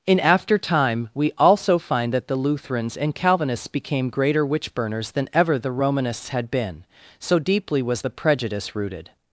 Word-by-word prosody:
In 190 0 +6
after 185 +5 +4
time 130 - 0
we 150 +2 0
also 195 -2 +6
find 120 -7 -2
that 130 - -1
the 135 - -2
Lutherans 130 -4 -3
and 150 +1 -2
Calvinists 155 -6 +1
became 135 -2 -3
greater 145 +4 +1
witch 150 +2 -3
burners 110 -2 -4
than 140 -2 -3
ever 165 -3 +3
the 130 +2 -4
Romanists 135 -2 -2
had 120 -4 -4
been, 100 - -4 0.3
so 175 - +2
deeply 180 -3 0
was 125 -1 -2
the 130 - -4
prejudice 115 -10 -1
rooted. 95 -6 -7
135 Hz, 175 wpm, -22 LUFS, 120-155 Hz, 0.3 s, In